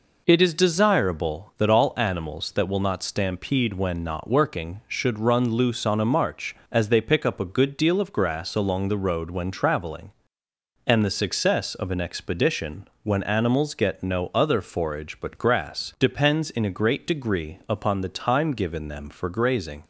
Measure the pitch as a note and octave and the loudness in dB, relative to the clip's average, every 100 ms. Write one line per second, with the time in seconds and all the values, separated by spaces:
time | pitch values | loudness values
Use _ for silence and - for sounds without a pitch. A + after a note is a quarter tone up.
0 | _ _ - E3+ F3+ D#3 F3+ D#3+ G#3+ F3+ | _ _ 2 4 4 4 2 4 4 4
1 | F#2+ D#2+ E2 D#2 G2+ _ G#2+ A2 C#3 - | 2 0 -4 -4 -12 _ 4 6 4 0
2 | G#2+ F2+ D#2 D#2+ - - F#2 G2 G2 F#2 | -2 -2 -4 -8 -4 -2 0 0 0 -2
3 | - - F#2+ F#2 - C3+ A#2 F#2 F#2+ E2+ | -4 -2 -2 -4 -2 0 0 0 -2 -2
4 | E2 D#2 - C3 D3+ F2+ E2 G2 _ - | -4 -6 0 2 2 -2 -8 -10 _ -2
5 | B2+ A2 A2+ A#2+ B2 A2+ B2 A2+ A2+ G#2+ | -2 0 2 2 2 2 0 0 0 2
6 | A2 D#3 G#2 - - - _ A#2 G#2 A2+ | 2 2 0 -4 -12 -14 _ 0 4 2
7 | A2 D#3 C3 - F#2 B2+ C#3 C#3 D#3+ F#3 | 4 0 0 -2 -4 0 0 2 0 2
8 | F#3 - F2+ D#2+ E2 A2 G2 F#2 G2 G#2 | -2 0 0 -2 -4 -2 0 0 0 0
9 | F#2+ E2 D#2+ F2+ F2+ - D3+ D3 E2+ D#2 | 0 -2 -4 -4 -4 -2 0 0 -4 -10
10 | F#2+ _ _ _ _ _ _ _ - A#2 | -14 _ _ _ _ _ _ _ 2 4
11 | G2+ - G2 - F3+ G2 - - F#2 F2+ | 4 0 -4 0 0 0 -4 -6 -4 -2
12 | F2 - - F2 D3+ - D#2 D#2 - _ | -4 -8 -6 0 0 0 -6 -10 -16 _
13 | G#2 G2 - G#2+ A#2+ B2+ D3 - G2+ - | -2 0 2 2 4 2 0 0 0 0
14 | F#2 F#2 F2+ A2+ D3+ A#2 - - D#2+ D2 | -2 -2 0 0 2 2 0 -2 -2 -2
15 | D#2 - D#2 - A#2 A#2 D2 - - _ | -8 -8 -10 -2 2 2 -2 -10 -12 _
16 | B2+ - D3 D#3 D3+ A#2+ G#2 F2+ G#2+ D3 | 0 2 2 2 -2 -2 -2 0 0 0
17 | - D#3 A#2+ F#2 D#2 - - G#2+ G#2+ G2 | -2 -4 0 -2 -2 -12 -6 -2 0 -2
18 | F#2 - - C3 D#3+ A2+ F2 D#2+ D2+ D2 | -4 -4 0 0 0 -2 -2 -4 -6 -8
19 | D2 - F2+ F#2+ B2 B2+ D#2 D2 | -12 -6 -4 0 0 0 -4 -12